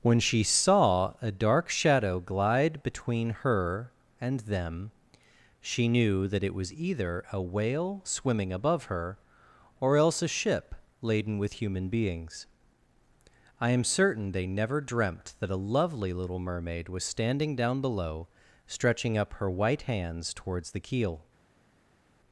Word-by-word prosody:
When 120 0 +6
she 115 -1 +4
saw 100 - +6
a 110 -3 -2
dark 110 - +3
shadow 115 - +4
glide 110 - +1
between 120 -3 -3
her 105 -1 0 0.3
and 130 +2 -2
them, 95 -3 -5 0.7
she 120 - 0
knew 110 -5 +3
that 100 0 -1
it 100 - -2
was 95 -1 -5
either 155 - -3
a 100 - -4
whale 120 - -2
swimming 105 - -1
above 155 - 0
her, 90 +1 -5 0.6
or 135 +3 +5
else 160 +2 +5
a 170 - +1
ship - - -1 0.3
laden 110 -2 0
with 100 0 -2
human 95 -4 -4
beings. 90 -8 -3 1.1
I 120 +1 +2
am 125 -1 +3
certain 110 - +3
they 90 -1 -2
never 110 +10 -1
dreamt 115 - -3
that - - -4
a 95 - -2
lovely 110 - 0
little 90 0 -5
mermaid 85 -2 -6
was 90 0 -6
standing 140 +6 -1
down 125 +1 0
below, 85 - -4 0.4
stretching 115 -2 +1
up 105 - -1
her 100 - -3
white 105 +11 +1
hands 85 -7 -4
towards 90 -3 -7
the - - -6
keel. 95 -11 -3
105 Hz, 145 wpm, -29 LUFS, 90-125 Hz, 1.1 s, When